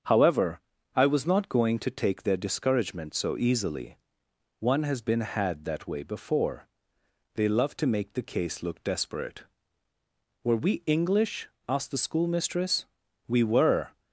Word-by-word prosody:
However, -, -, +5 dB, 0.4 s
I 130 Hz, -, +7 dB
was 140 Hz, -1 st, +2 dB
not 195 Hz, +3 st, +2 dB
going 115 Hz, -2 st, +2 dB
to 130 Hz, -, -3 dB
take 115 Hz, -7 st, -2 dB
their 95 Hz, -1 st, +2 dB
discouragement 90 Hz, -5 st, -1 dB
so -, -, -1 dB
easily. 100 Hz, -, -1 dB, 0.6 s
One 130 Hz, +6 st, +2 dB
has 140 Hz, -4 st, -2 dB
been 115 Hz, 0 st, 0 dB
had 95 Hz, -8 st, -3 dB
that -, -, -5 dB
way 70 Hz, -, -5 dB
before. -, -, -2 dB, 0.7 s
They 105 Hz, -, +2 dB
love 120 Hz, +7 st, +1 dB
to 155 Hz, -, +1 dB
make 105 Hz, -4 st, -1 dB
the 125 Hz, -, -2 dB
case 85 Hz, -7 st, -4 dB
look -, -, -6 dB
desperate. -, -, -3 dB, 1.0 s
Were 120 Hz, -1 st, +3 dB
we 175 Hz, -, 0 dB
English? 180 Hz, +8 st, +2 dB, 0.2 s
asked 140 Hz, +4 st, -2 dB
the 135 Hz, -, -2 dB
schoolmistress. 170 Hz, +5 st, +1 dB, 0.4 s
We 120 Hz, 0 st, +3 dB
were. 115 Hz, +1 st, +3 dB
120 Hz, 145 wpm, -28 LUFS, 105-145 Hz, 1.0 s, I